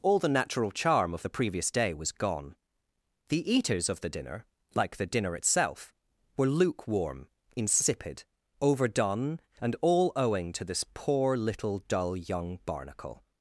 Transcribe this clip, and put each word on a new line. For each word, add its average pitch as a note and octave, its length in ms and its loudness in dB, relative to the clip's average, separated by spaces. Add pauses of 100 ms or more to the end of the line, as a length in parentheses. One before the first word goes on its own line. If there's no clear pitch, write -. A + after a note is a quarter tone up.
All G3 140 6
the F3+ 120 2
natural B2+ 420 2
charm G#2+ 420 2
of E2+ 100 -6
the - 140 -6
previous F#2+ 340 0
day A2 240 0
was D#2 200 -6
gone. D2+ 420 -4 (720)
The E3 220 -2
eaters A2+ 400 2
of F#2 100 -4
the E2+ 80 -6
dinner, D2 380 -8 (280)
like G#2+ 220 -2
the G2+ 100 -2
dinner F#2 300 -2
itself, - 580 -2 (440)
were C3+ 100 2
lukewarm, G#2 800 0 (260)
insipid, - 720 -2 (380)
overdone C3 800 2 (200)
and A#2+ 220 0
all F3 320 4
owing G2+ 400 0
to - 120 -6
this F2 200 -4
poor C3+ 500 0
little A2 440 -2 (100)
dull F#2 260 0
Young F2+ 520 -4
Barnacle. C#2 560 -8 (180)